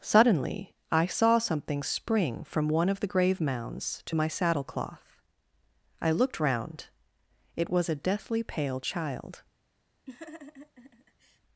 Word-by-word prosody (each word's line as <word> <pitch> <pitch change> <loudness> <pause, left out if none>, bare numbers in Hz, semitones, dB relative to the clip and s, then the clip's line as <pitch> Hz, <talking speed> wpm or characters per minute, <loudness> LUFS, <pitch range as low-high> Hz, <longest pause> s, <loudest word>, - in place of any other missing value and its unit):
Suddenly, 200 - +4 0.2
I 160 +1 +5
saw 225 +6 +4
something 150 -9 -2
spring 180 - 0
from 155 -1 -1
one 165 +4 +3
of 195 +1 -1
the 205 - -3
grave 185 -1 +3
mounds 130 -6 -3
to 165 - -3
my 155 0 +2
saddle 165 -3 0
cloth. - - -9 0.8
I 160 - +2
looked 250 +4 +1
round. 130 -6 -1 0.7
It 170 0 -1
was 175 -1 +1
a 160 - +1
deathly 205 +8 -2
pale 140 -9 -3
child. 150 +1 -5
170 Hz, 125 wpm, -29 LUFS, 150-195 Hz, 0.8 s, I